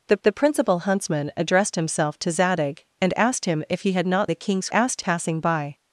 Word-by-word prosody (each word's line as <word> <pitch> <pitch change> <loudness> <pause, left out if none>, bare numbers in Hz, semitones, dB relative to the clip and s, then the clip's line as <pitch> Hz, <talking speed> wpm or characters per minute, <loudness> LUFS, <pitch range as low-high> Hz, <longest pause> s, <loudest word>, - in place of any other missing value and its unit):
The 210 - +4
the 215 - +5
principal 280 -7 +2
huntsman 170 -6 -2
addressed 185 +5 +2
himself 160 -3 -1
to 175 - -1
Zadig, 165 -4 0 0.2
and 185 0 +1
asked 225 +3 +2
him 160 -4 -1
if 180 0 -3
he 200 -2 +1
had 180 -1 0
not 185 0 +1
the 165 - -1
king's 190 +2 -3
asked 235 +5 +2
passing 170 -3 -2
by. 155 -4 -2
180 Hz, 200 wpm, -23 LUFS, 165-200 Hz, 0.2 s, the